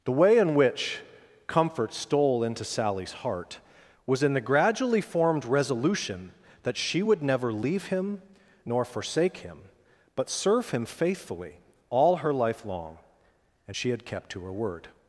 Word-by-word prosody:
The 125 - 0
way 185 - +7
in 180 -10 +5
which 445 - +3 0.5
comfort 160 -9 +1
stole 140 -5 +2
into 115 0 -4
Sally's 100 - -3
heart - - -7 0.5
was 130 +2 +1
in 145 -1 +4
the 135 - +1
gradually 215 - +3
formed 165 -6 +1
resolution 135 - 0 0.3
that - - -3
she 165 - 0
would 215 -6 +3
never 130 -4 0
leave 145 - -2
him 190 +1 -3 0.4
nor 120 +1 0
forsake 160 +8 -1
him, - - -16 0.5
but - - -3
serve 230 +5 +1
him 120 -4 -2
faithfully 165 - -5 0.3
all 155 +9 +5
her 155 -2 0
life 115 -3 -1
long; 85 -5 -9 0.7
and 100 - -9
she 125 - -2
had 120 -1 -4
kept 120 - -9
to 95 - -9
her 95 +1 -11
word. 95 -5 -6
140 Hz, 155 wpm, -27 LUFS, 115-175 Hz, 0.7 s, way